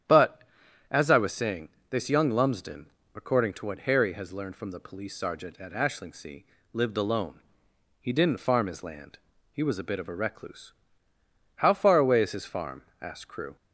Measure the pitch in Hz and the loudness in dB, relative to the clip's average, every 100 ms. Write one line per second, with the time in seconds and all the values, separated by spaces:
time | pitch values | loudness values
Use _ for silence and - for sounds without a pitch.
0 | - 156 120 - _ _ _ _ _ 139 | 6 6 6 0 _ _ _ _ _ 0
1 | 147 135 101 - 113 90 78 _ _ 127 | 4 4 4 -2 -4 -4 -10 _ _ -6
2 | - 147 151 110 135 104 - 76 78 _ | 0 2 2 2 2 0 -8 -14 -16 _
3 | _ 87 - 131 113 - 107 90 - 135 | _ -18 0 2 2 -4 -8 -6 0 2
4 | 107 90 90 95 98 - 104 87 - 95 | 2 -2 -10 -8 -10 -8 -10 -10 -14 -12
5 | 98 - 92 82 90 - 92 104 143 - | -12 -6 -6 -6 -10 -14 -12 -4 -4 -4
6 | 87 - 76 71 _ _ _ 110 120 104 | -14 -14 -16 -16 _ _ _ -4 -2 0
7 | 104 113 85 - _ _ _ _ _ _ | 0 0 -2 -10 _ _ _ _ _ _
8 | - 123 175 123 - 123 98 82 87 76 | -4 0 2 0 0 2 0 -6 -12 -14
9 | 71 - _ _ _ - 147 95 82 98 | -18 -20 _ _ _ -6 -4 -4 -4 -6
10 | 87 87 107 - - - - _ _ _ | -6 -4 -6 -6 -16 -16 -20 _ _ _
11 | _ _ _ _ _ - 160 196 202 170 | _ _ _ _ _ 0 2 4 6 6
12 | 131 120 104 101 - 92 76 65 _ _ | 6 4 4 -2 -8 -8 -6 -10 _ _
13 | 87 78 - - 71 - _ | -14 -12 -14 -10 -10 -12 _